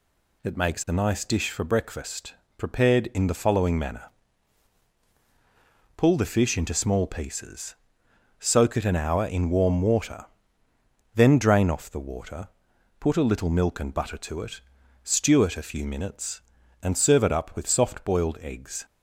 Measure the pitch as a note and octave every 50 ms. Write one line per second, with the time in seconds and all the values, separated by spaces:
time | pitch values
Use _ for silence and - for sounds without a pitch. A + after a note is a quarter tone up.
0 | _ _ _ _ _ _ _ _ - G2+ E2+ F#2 F2+ F2 D#2+ - - - E2+ F#2
1 | G#2 G#2 G2 - - - A2+ G2+ - - - - E2+ D#2+ A2+ A2+ - - - -
2 | - - - - - - - _ _ _ _ - - F2 - - B2+ B2 B2 B2
3 | A2 - - F#2 F#2+ F2+ F2 - - G#2+ G#2 G2 F2+ F2 E2+ D#2+ D2 C2+ A#1+ A#1+
4 | - - _ _ _ _ _ _ _ _ _ _ _ _ _ _ _ _ _ _
5 | _ _ _ _ _ _ _ _ _ _ _ _ _ _ _ _ _ _ _ -
6 | - E3 F#3 C#3+ G#2+ - - A2+ B2 A#2+ - F#2+ E2+ - E2+ - - G#2+ G2 G2
7 | F#2 - - - D2+ C2 - - - G1+ G1+ - - - - _ _ _ _ _
8 | _ _ _ _ _ _ _ _ - - - A#2+ A#2 A2+ - - - G#2 F2+ E2
9 | D2+ D#2 E2 F#2+ G#2+ - - F2+ F2+ E2 F2 F#2 F#2 F2+ F2+ F2+ F2+ G#2+ A#2 A2
10 | - - - - - _ _ _ _ _ _ _ _ _ _ _ _ _ _ _
11 | _ _ _ A2 A#2 B2+ D3 C3 G#2+ A2 G#2 G2+ G2 F2+ D#2 - - - - D2+
12 | C#2 C2+ B1+ B1 B1+ - - D#2 F#2 - _ _ _ _ _ _ _ _ _ _
13 | - D3 D3 E3+ D3 A#2 G#2 - F#2+ E2+ E2 F2 F2+ F2 - - D2 C#2 C2+ D2+
14 | D2+ - - - - - D#2 D#2+ - - - - _ _ _ _ _ _ _ _
15 | _ - - - - D3 D3+ C#3+ G#2 F2 - D#2+ D2+ - - D2+ C#2+ C#2+ C#2 C#2
16 | F2+ G2 - - - - - - _ _ _ _ _ _ _ _ - F#2 F2+ -
17 | - - C#3+ C#3 A2 F2 D2+ E2 - - - - D#2+ - - - B2 - - -
18 | - G2+ F#2 F2+ E2+ D#2+ D#2 - E2 C#2+ C2 B1+ C2 - - - - _ _ _